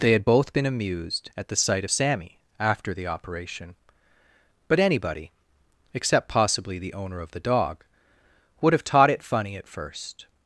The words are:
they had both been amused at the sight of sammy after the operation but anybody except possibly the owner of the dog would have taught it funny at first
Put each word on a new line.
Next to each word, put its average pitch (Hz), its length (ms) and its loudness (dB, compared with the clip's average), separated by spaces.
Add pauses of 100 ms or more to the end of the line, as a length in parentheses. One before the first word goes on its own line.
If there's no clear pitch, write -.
they 117 120 6
had 107 120 2
both 123 300 4
been 139 120 0
amused 95 680 -4
at - 140 -10
the 107 80 -4
sight 98 260 0
of 98 80 -6
sammy 135 480 -2 (220)
after 107 340 -2
the 90 140 -6
operation 87 720 -10 (920)
but 160 100 4
anybody 95 540 -2 (640)
except - 340 0
possibly 98 480 0
the 92 160 -8
owner 92 260 -10
of 82 120 -10
the - 80 -12
dog 110 440 0 (800)
would 160 120 6
have 156 120 0
taught 139 240 6
it - 140 -2
funny 101 340 -4
at - 100 -16
first - 600 -14 (180)